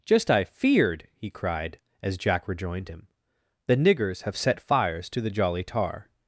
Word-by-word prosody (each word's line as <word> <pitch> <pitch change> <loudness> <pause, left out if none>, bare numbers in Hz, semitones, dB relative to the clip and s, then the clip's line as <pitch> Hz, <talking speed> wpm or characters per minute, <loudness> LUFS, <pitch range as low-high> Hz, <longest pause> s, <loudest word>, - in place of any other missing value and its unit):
"Just 225 +1 +4
I - - +5
feared!" 260 - +2
he 115 -6 -10
cried, 80 -3 -5 0.2
as 95 -1 -3
Jack 90 +1 0
rejoined 95 -1 -6
him. 85 +5 -16 0.6
"The 125 - +5
niggers 135 - +3
have - - -6
set - - +1
fires 85 +2 0
to 125 - -3
the 110 -1 -3
Jolly 90 -3 0
Tar. 90 - -4
95 Hz, 170 wpm, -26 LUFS, 85-110 Hz, 0.6 s, I